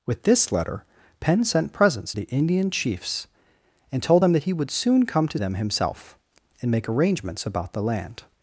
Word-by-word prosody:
With 120 - -4
this 240 +3 +5
letter - - -3 0.4
Penn 175 +9 +2
sent 165 -9 0
presents 205 - +2
the 105 -1 -7
Indian 175 +9 +1
chiefs 120 - -3 0.6
and 130 - -4
told 170 +2 +5
them 185 -2 +5
that 155 -3 +2
he 185 - -1
would 145 -6 -4
soon 255 0 +3
come 155 -7 +1
to - - -5
them 95 -1 -3
himself, 105 +1 -3 0.4
and 120 - -1
make 115 -2 -1
arrangements 135 - -1
about 90 -4 -5
the 105 - -4
land. 110 -5 -5
150 Hz, 185 wpm, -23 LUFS, -, 0.6 s, this